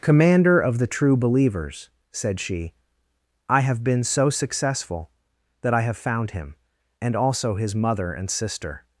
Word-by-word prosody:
"Commander 175 +3 +6
of 125 -4 0
the 125 - +1
true 140 +1 +3
believers," 120 - 0 0.2
said 100 -3 -4
she, 85 -4 -6 0.7
"I 135 - +5
have 130 -4 -1
been 125 -1 +1
so 135 +4 +2
successful, 135 - -3 0.5
that 120 -1 +1
I 115 - +3
have 115 -3 -3
found 115 -2 -3
him, 80 -7 -11 0.4
and 120 0 -2
also 125 -2 0
his 105 +1 -4
mother 110 -5 -1
and 95 +2 -8
sister." 105 - -5
120 Hz, 155 wpm, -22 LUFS, 100-135 Hz, 0.7 s, Commander